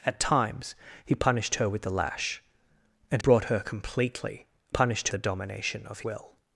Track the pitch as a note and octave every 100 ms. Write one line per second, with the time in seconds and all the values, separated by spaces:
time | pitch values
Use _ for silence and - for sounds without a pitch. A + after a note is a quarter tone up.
0 | - - - C#3 A2 - - - - -
1 | - C3+ C3 A#2+ - - G#2+ G#2+ F#2+ F#2+
2 | D#2+ - - - _ _ _ _ _ _
3 | _ A#2+ - A#2 - G#2+ - G#2 - -
4 | B2 - - - - _ _ - B2 A2
5 | - G2+ G#2 F#2+ G2 G2+ - G#2+ G#2+ G#2
6 | A#2 G#2 - _ _